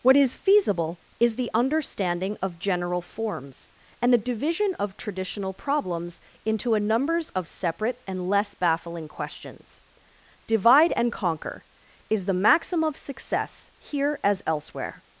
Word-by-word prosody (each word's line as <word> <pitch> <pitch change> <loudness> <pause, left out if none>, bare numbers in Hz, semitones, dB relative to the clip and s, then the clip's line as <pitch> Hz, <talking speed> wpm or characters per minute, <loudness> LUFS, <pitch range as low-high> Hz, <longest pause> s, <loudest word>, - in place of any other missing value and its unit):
What 260 +2 +7
is 270 -3 +5
feasible 185 - +3 0.2
is 235 -1 +4
the 250 0 -3
understanding 210 - 0
of 185 -3 -3
general 180 -1 -1
forms, 175 - -5 0.3
and 245 - +3
the 245 - +7
division 300 - -1
of 200 -1 -3
traditional 190 0 -4
problems 180 - -2 0.2
into 220 +2 0
a 215 - +3
numbers 275 +11 0
of 185 -3 -3
separate 215 +10 +1
and 185 -1 -4
less 200 +1 +2
baffling 170 -1 -1
questions." - - -7 0.7
Divide 235 - +6
and 240 0 +1
conquer" 170 -8 -4 0.4
is 215 -4 +1
the 195 - 0
maxim 320 - +4
of 310 -3 -1
success 275 - +2
here 290 0 -2
as 200 -1 +3
elsewhere. 155 -2 -3
210 Hz, 140 wpm, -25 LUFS, 180-255 Hz, 0.7 s, What